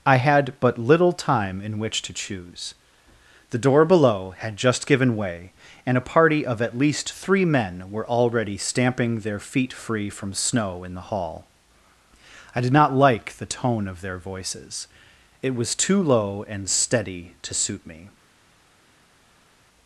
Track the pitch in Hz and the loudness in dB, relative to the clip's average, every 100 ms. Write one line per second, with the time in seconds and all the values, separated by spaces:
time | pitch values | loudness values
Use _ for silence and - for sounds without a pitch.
0 | 143 131 139 143 131 - 123 117 117 165 | 6 4 6 4 2 0 0 0 2 4
1 | 180 175 - 123 98 95 104 107 110 - | 4 2 -2 0 0 -6 -8 -6 -4 -6
2 | - 92 - 98 87 90 - - _ _ | -8 -12 -10 -10 -12 -14 -14 -16 _ _
3 | _ _ _ _ _ 120 139 139 165 185 | _ _ _ _ _ -2 4 6 6 6
4 | 131 101 92 92 113 101 127 117 - 135 | 6 4 -6 -10 -10 0 0 0 0 2
5 | 131 107 98 85 92 _ - - - 127 | 4 2 -4 -6 -14 _ -20 -10 -2 -2
6 | - 165 160 151 127 110 117 120 147 139 | 2 4 4 2 -2 -2 -4 0 0 0
7 | - - - 196 180 139 98 90 92 107 | -8 -10 0 2 4 2 0 -8 -8 -8
8 | - 120 120 117 104 98 - - 123 123 | -2 2 2 0 -4 -6 -4 0 0 0
9 | 117 113 107 101 - 135 127 - - 110 | -2 -2 -6 -8 -4 -2 -2 -6 -6 -4
10 | 101 - 101 92 - 123 101 90 90 90 | -4 -8 -10 -6 -2 -2 -2 -8 -12 -12
11 | - 101 82 82 - _ _ _ _ _ | -6 -6 -6 -10 -18 _ _ _ _ _
12 | _ _ - - - 123 123 143 147 135 | _ _ -20 -20 -8 -4 2 4 4 6
13 | 139 110 - - 107 - 127 113 98 90 | 4 4 -6 -14 -12 -4 -2 -2 -4 -8
14 | 95 92 90 95 92 - - - - _ | -10 -10 -10 -10 -10 -12 -14 -14 -16 _
15 | - _ _ _ 131 123 117 - - 196 | -20 _ _ _ -4 -2 -4 -2 2 2
16 | 165 120 101 101 107 101 92 - - 123 | 4 2 2 -6 -8 -8 -4 -2 0 0
17 | 95 90 87 - - - - 98 - 80 | -2 -10 -14 -18 -10 -6 -4 -6 -12 -20
18 | 101 _ _ _ _ _ _ _ _ _ | -20 _ _ _ _ _ _ _ _ _
19 | _ _ _ _ _ _ _ _ | _ _ _ _ _ _ _ _